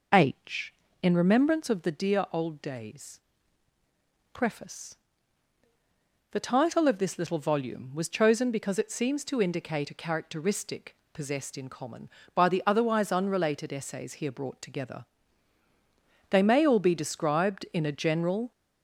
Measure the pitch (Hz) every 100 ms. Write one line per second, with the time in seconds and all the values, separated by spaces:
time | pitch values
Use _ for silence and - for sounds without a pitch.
0 | _ 196 139 - - - - _ _ _
1 | 180 175 180 226 285 320 - 196 175 147
2 | 196 202 185 165 165 151 151 127 110 135
3 | - - _ _ _ _ _ _ _ _
4 | _ _ _ - 233 - - - - -
5 | _ _ _ _ _ _ _ _ _ _
6 | _ _ _ 208 - 247 330 330 302 190
7 | 190 - 165 165 151 147 127 - 127 143
8 | 170 - 220 226 254 220 208 190 208 -
9 | 240 285 - 262 185 170 - 156 143 -
10 | 165 160 - 160 165 202 - - - _
11 | _ - 139 139 - - 131 - 127 117
12 | 143 - - - 175 185 - 208 233 220
13 | 202 180 196 190 160 143 151 139 - 131
14 | 131 - 147 127 131 - - 139 131 -
15 | - _ _ _ _ _ _ _ _ _
16 | _ _ _ 190 202 262 320 226 175 170
17 | 147 - 160 151 196 196 - 175 151 147
18 | 165 160 170 196 240 _ _ _